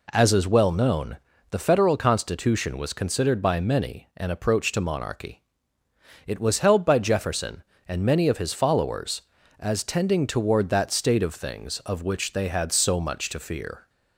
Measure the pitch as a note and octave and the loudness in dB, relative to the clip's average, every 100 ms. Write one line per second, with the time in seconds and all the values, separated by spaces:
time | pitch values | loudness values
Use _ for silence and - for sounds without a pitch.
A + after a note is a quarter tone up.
0 | - A2 A2+ G#2 F#2 A2+ G2 E2+ B2+ E2 | -2 4 4 4 4 4 4 2 0 0
1 | B1+ A1 _ _ _ - - F#3 G3 C#3+ | -4 -12 _ _ _ -4 2 4 4 4
2 | B2+ A2 - F2 A#2+ A2+ - C2 C#2+ - | 2 2 0 -2 0 0 -2 -6 -8 -6
3 | F#2+ - C3 A#2 F#2+ F2 F#2+ C3+ B1+ A#1+ | -4 0 0 2 0 0 0 0 -2 -10
4 | _ - F2+ F2 - A2+ - - F2 C#2+ | _ -8 -6 -2 0 0 0 -2 -2 -4
5 | G#1+ - - - _ _ _ _ _ _ | -6 -10 -14 -16 _ _ _ _ _ _
6 | _ - - G2+ A2+ - F#3+ G#3 F3 C3+ | _ -18 -8 -2 0 2 4 4 4 2
7 | G#2 G#2+ F2+ - A1 A1 _ _ - F2+ | 4 0 0 -6 -8 -10 _ _ -6 -2
8 | G#2 D#3+ E3 A#2 E2+ - C3+ D3 C2+ G#1+ | 2 2 2 0 -2 0 2 2 0 -4
9 | G1+ - _ _ _ _ G#2 G#2+ - F3 | -8 -10 _ _ _ _ -4 -4 -2 -2
10 | F#3+ F#3+ C3 A#2+ G#2+ A2 F#2+ G2+ F#2 - | 0 0 0 0 2 2 4 0 0 -2
11 | B2+ A#2+ F2+ - C2+ G#1+ A1+ - - F2+ | 2 2 0 -4 -10 -10 -10 -10 -6 -4
12 | E2+ G2 - G2 F#2+ F2+ E2 - - F2+ | -4 -4 -4 -4 -2 -2 0 0 2 0
13 | D#2+ B1+ - D#2 - D#2+ - - _ _ | -2 -6 -8 -10 -10 -10 -10 -14 _ _
14 | _ | _